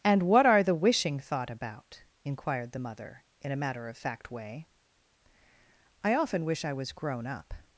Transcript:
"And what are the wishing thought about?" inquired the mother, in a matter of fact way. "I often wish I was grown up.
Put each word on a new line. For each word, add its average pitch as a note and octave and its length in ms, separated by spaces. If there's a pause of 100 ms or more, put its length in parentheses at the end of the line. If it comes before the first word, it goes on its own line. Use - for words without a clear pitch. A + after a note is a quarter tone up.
"And G3+ 200
what A3 220
are G#3+ 180
the F#3 120
wishing D#3+ 440
thought C3 300
about?" A2+ 540 (200)
inquired C3 480
the C3 80
mother, A#2 460 (180)
in C#3 100
a C3+ 60
matter B2+ 300
of A2+ 100
fact - 340
way. A#2 360 (1400)
"I G#3+ 120
often A#3 300
wish D#3+ 200
I D3 80
was C3+ 200
grown B2 340
up. B2+ 260 (240)